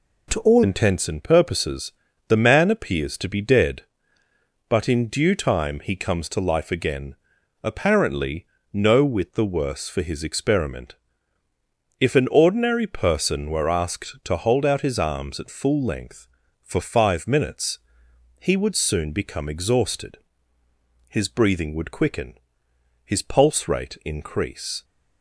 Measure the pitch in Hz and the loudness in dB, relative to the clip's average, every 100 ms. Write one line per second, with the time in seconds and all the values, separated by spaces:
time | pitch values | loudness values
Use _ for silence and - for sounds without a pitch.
0 | _ _ - - - 233 147 92 107 90 | _ _ -8 0 4 6 4 2 2 2
1 | - 78 - 165 165 92 - 67 - _ | -4 -8 4 4 4 -2 -6 -8 -10 _
2 | _ _ _ 110 117 143 185 220 - 85 | _ _ _ 4 6 6 4 0 -2 -2
3 | 71 - 92 101 107 127 76 67 _ _ | -2 -6 -6 -4 4 4 4 -2 _ _
4 | _ _ _ _ _ _ _ 110 117 120 | _ _ _ _ _ _ _ 0 2 0
5 | 117 135 165 202 - 92 73 73 - 95 | 0 0 0 0 0 0 -2 -6 -8 -6
6 | - 85 80 - 90 80 - 87 85 69 | -4 -4 -4 -4 -2 -2 -2 -6 -4 -6
7 | 69 - _ _ _ _ - - 196 208 | -10 -16 _ _ _ _ -8 -2 2 2
8 | 147 143 - 78 _ _ _ 101 104 123 | 2 -2 -4 -6 _ _ _ 0 4 6
9 | 147 110 87 - 107 87 69 67 - - | 4 0 -2 -2 0 0 -4 -6 -6 -6
10 | 82 76 78 - - 101 71 64 62 - | -4 -6 -6 -4 0 0 0 -8 -16 -20
11 | _ _ _ _ _ _ _ _ _ _ | _ _ _ _ _ _ _ _ _ _
12 | 123 135 127 139 165 226 240 233 220 - | 2 4 6 6 6 4 -2 -2 -4 0
13 | 90 78 - 73 73 80 76 87 90 - | 0 0 -2 -4 -4 -2 0 0 -2 -8
14 | - - - 85 113 135 143 143 143 113 | -14 -16 -6 -2 2 2 2 0 -2 -2
15 | 80 71 69 - - - 139 147 120 65 | -2 -2 -8 -10 -14 -4 -2 0 -2 -6
16 | 62 - - _ _ _ _ 92 - 120 | -10 -20 -20 _ _ _ _ -6 0 2
17 | 107 85 - 147 85 - - - _ _ | 2 0 -2 -2 -2 -6 -10 -10 _ _
18 | _ _ _ _ - 190 208 - - 95 | _ _ _ _ -2 0 0 -2 -2 -2
19 | 76 76 - 82 73 78 92 123 104 - | -2 -6 -6 -8 -8 -6 0 0 0 -6
20 | - - _ _ _ _ _ _ _ _ | -14 -20 _ _ _ _ _ _ _ _
21 | _ 113 98 - 107 87 78 78 82 - | _ -6 -4 2 2 2 -4 -6 -8 -2
22 | 156 - 64 - _ _ _ _ _ _ | -2 -2 -12 -16 _ _ _ _ _ _
23 | _ 104 - - 151 - - 64 65 - | _ -6 0 4 4 2 -4 -4 -4 -10
24 | - 76 - - 69 - - - _ _ | -8 -8 -6 -6 -6 -8 -12 -12 _ _
25 | _ _ | _ _